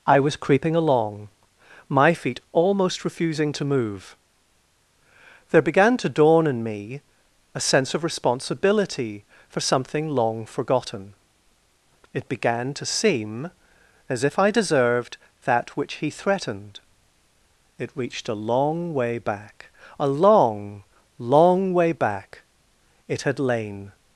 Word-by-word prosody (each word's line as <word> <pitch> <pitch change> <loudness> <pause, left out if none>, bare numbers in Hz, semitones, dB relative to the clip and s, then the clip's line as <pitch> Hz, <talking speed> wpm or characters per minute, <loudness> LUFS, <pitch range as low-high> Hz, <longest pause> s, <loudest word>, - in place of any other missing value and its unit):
I 140 - +7
was 145 +1 +1
creeping 155 +3 +1
along, 115 -10 0 0.6
my 140 +5 +5
feet 130 -6 -6
almost 185 +2 +1
refusing 160 -3 -2
to 150 - -5
move. 115 -9 -3 1.4
There 160 - +7
began 195 +9 +4
to 195 -7 -3
dawn 160 +1 +5
in 120 -6 -2
me 110 +5 -9 0.5
a - - -8
sense 130 - +2
of - - -3
responsibility 135 - -1 0.3
for - - -5
something 150 +3 -1
long 115 -2 -1
forgotten. 120 -5 -4 1.0
It - - -7
began 120 +4 -2
to - - -9
seem 125 - -1 0.6
as 130 0 -4
if 145 +4 0
I 195 +1 +5
deserved 120 - +1 0.3
that 120 +1 -1
which 145 - -5
he 155 - -4
threatened: 125 - -5 1.0
it - - -9
reached - - -7
a - - -3
long 140 +10 -2
way 120 -2 -2
back, 105 -2 -9 0.3
a 145 - 0
long, 135 - +3 0.4
long 175 +9 +4
way 170 -2 +4
back. 100 -11 -4 0.7
It - - -4
had - - -2
lain 105 -7 -4
135 Hz, 125 wpm, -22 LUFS, 115-165 Hz, 1.4 s, I